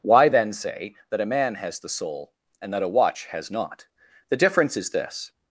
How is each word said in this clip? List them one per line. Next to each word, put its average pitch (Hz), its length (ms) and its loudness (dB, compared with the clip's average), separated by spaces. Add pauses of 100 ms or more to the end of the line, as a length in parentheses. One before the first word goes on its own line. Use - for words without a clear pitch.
Why, 127 280 8
then, 110 240 2
say - 420 -8 (140)
that 107 120 -2
a 104 40 0
man 127 300 -2
has 95 240 -8
the - 100 -14
soul, 73 440 -8 (280)
and 98 120 -8
that 98 100 0
a 92 40 0
watch 98 400 2
has 80 240 -10
not? 104 360 -8 (420)
The 131 80 -2
difference - 400 2
is 95 120 -6
this. - 420 -6 (200)